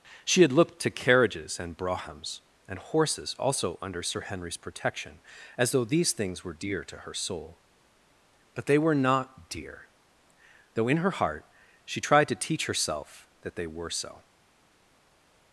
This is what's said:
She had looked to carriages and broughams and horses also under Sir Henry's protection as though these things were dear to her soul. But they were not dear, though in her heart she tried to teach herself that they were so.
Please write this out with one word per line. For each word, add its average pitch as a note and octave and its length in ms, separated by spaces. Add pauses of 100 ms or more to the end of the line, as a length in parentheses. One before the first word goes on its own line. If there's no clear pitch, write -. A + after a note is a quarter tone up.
(240)
She - 160
had D3+ 100
looked D#3 300
to A#2+ 80
carriages A2 680
and E2+ 180
broughams F2 640 (260)
and F#2+ 120
horses - 580
also A2+ 440
under F2 200
Sir - 200
Henry's F2 360
protection - 640 (360)
as A#2+ 140
though B2+ 140
these D#3+ 280
things F#2 300
were F2 100
dear F2 340
to - 140
her - 160
soul. E2 460 (920)
But - 120
they C#3+ 120
were D#3 160
not C3 540
dear, - 420 (840)
though A2+ 140
in D3+ 100
her F3+ 120
heart D#2 360 (380)
she - 160
tried D3 300
to B2 60
teach - 320
herself - 640 (140)
that F#2 120
they F2 120
were E2 240
so. - 340 (1300)